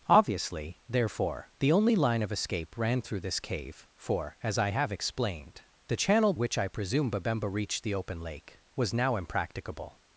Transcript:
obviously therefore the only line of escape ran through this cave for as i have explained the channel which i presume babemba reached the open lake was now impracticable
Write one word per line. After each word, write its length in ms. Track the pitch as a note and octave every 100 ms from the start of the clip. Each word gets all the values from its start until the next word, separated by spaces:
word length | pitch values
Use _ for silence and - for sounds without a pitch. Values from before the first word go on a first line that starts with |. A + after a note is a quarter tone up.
| -
obviously 720 | F3+ G#3 F#2 - E2 D#2 - -
therefore 600 | B2 A2+ - F2+ B1+ - _
the 120 | C3+
only 240 | F3 A3
line 260 | G#3+ C3+ A#2
of 100 | G#2
escape 460 | G#2 - F#2 D#2+ A#2
ran 240 | A2+ B2+
through 200 | - G#2
this 180 | F#2 -
cave 480 | - D#2 C2+ - -
for 420 | _ - G2 D2 -
as 140 | A2+ G2+
i 120 | G2+
have 220 | G#2+ B2+
explained 720 | G#2 - - A2+ E2 C#2+ - _ _ -
the 100 | A#2
channel 380 | - A3 G#3+
which 240 | C#3+ A#2+ -
i 100 | G2
presume 440 | - F#2+ C3 C3+
babemba 400 | G2+ F2 A2+ G#2
reached 320 | G2+ G#2 -
the 120 | G#2+
open 260 | G2 - E2+
lake 380 | E2 C#2+ - - _
was 180 | - A2
now 240 | A2+ C3 A2
impracticable 840 | F2 G2 E2+ - - D#2+ D2+ - _